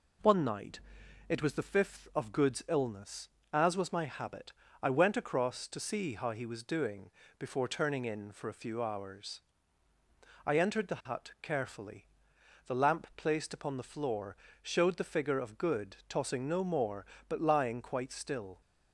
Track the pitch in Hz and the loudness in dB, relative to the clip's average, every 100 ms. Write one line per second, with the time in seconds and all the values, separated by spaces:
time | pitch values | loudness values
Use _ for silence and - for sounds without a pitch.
0 | _ _ 214 196 135 104 - - - - | _ _ 6 8 4 0 -8 -14 -18 -20
1 | - - - 156 147 - - 196 196 - | -20 -20 -2 0 2 0 0 2 2 -2
2 | - 160 110 156 139 123 - 160 127 98 | -4 -4 -2 4 4 4 0 2 2 -4
3 | 104 - - _ _ 151 170 180 175 175 | -12 -14 -14 _ _ 2 4 2 -2 -2
4 | 151 - 113 - - - - - 139 135 | -4 -6 -8 -8 -14 -20 -20 -4 0 6
5 | 190 233 - 143 123 - - - - 214 | 6 4 0 2 2 -2 -10 -8 -4 -2
6 | 180 101 123 110 117 117 113 165 123 101 | -4 -4 -4 -4 -6 -8 -4 0 0 -2
7 | 95 _ - _ 131 139 123 - 151 139 | -16 _ -20 _ -6 -2 -2 0 0 0
8 | 120 104 104 - 117 - 117 113 113 104 | -2 -4 -8 -8 -10 -8 -6 -4 -2 -4
9 | 98 98 - - _ _ _ _ _ _ | -8 -12 -12 -14 _ _ _ _ _ _
10 | _ _ - - - 147 190 220 190 170 | _ _ -20 -8 2 4 4 0 -4 -6
11 | - 120 - - - 147 123 - 104 104 | -6 -8 -8 -16 -4 -4 -4 -8 -12 -14
12 | _ _ _ _ - - - 127 143 160 | _ _ _ _ -20 -20 -4 4 4 4
13 | - - 160 156 - - 147 135 - 151 | -4 -4 0 0 -2 -6 -6 -6 -8 -4
14 | 143 107 101 - - - - - 175 180 | -2 -2 -4 -12 -20 -16 -2 4 4 4
15 | 185 165 143 135 120 110 170 120 101 - | -2 0 0 0 -2 -2 0 0 -2 -14
16 | - 160 135 135 135 175 185 160 110 101 | -4 -2 0 -2 0 0 0 2 0 -2
17 | - - - 156 156 151 123 120 - 131 | -10 -20 -6 0 4 4 4 -2 -4 -4
18 | 131 - - 135 98 90 _ _ _ | -4 -10 -6 -6 -6 -14 _ _ _